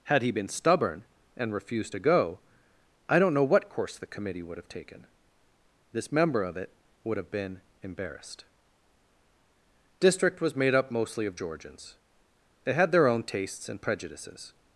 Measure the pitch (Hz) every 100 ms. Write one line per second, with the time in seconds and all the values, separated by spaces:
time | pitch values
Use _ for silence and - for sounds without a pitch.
0 | - 147 120 104 98 - 160 175 107 78
1 | - _ _ - 113 104 - 113 101 101
2 | 123 170 90 90 _ _ _ _ _ _
3 | - 165 190 143 135 196 - - 95 -
4 | - - 104 87 85 85 - - - 90
5 | - _ _ _ _ _ _ _ _ 113
6 | - 147 170 120 90 85 - _ _ _
7 | 113 101 90 104 98 92 _ _ 95 90
8 | 90 67 - - - _ _ _ _ _
9 | _ _ _ _ _ _ _ _ _ _
10 | 185 180 185 180 160 135 135 131 131 117
11 | 110 - 104 87 90 78 - - - -
12 | _ _ _ _ _ _ - 131 180 170
13 | 135 117 113 101 98 - - 104 - 95
14 | 87 73 - - - _ _